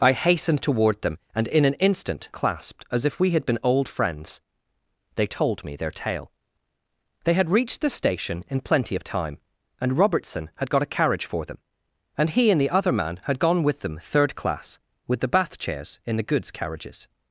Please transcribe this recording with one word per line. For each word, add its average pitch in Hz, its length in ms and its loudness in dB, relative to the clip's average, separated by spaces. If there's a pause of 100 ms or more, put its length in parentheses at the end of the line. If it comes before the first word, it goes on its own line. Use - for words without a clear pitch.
I 131 100 6
hastened 165 500 2
toward 110 400 2
them, 80 160 -2 (160)
and 113 120 2
in 151 160 4
an 139 120 2
instant 185 540 -2
clasped - 640 -6
as 123 120 0
if 143 140 0
we 185 120 4
had 165 140 0
been 117 160 0
old 131 280 2
friends. 80 520 -4 (760)
They 107 100 2
told 120 380 -2
me 73 100 -6
their 78 160 -4
tale. 85 400 -6 (960)
They 170 80 2
had 170 180 2
reached 233 300 0
the 302 80 0
station 92 580 -2
in 135 140 -2
plenty 131 340 0
of 87 80 -2
time, 80 360 -4 (420)
and 131 180 0
Robertson 170 580 0
had - 140 -4
got 139 120 2
a - 100 -6
carriage 131 320 0
for 82 200 -4
them, - 140 -12 (580)
and 156 140 2
he 233 200 4
and 160 100 4
the 135 100 2
other 185 220 2
man 87 320 -2
had 135 160 -2
gone 170 240 4
with 143 160 0
them 80 200 -4
third - 360 2
class, - 420 -4 (300)
with 123 100 0
the 127 100 -2
bath 180 300 0
chairs 76 480 -6
in 117 80 -2
the 107 140 -4
goods 139 240 0
carriages. - 560 -8 (220)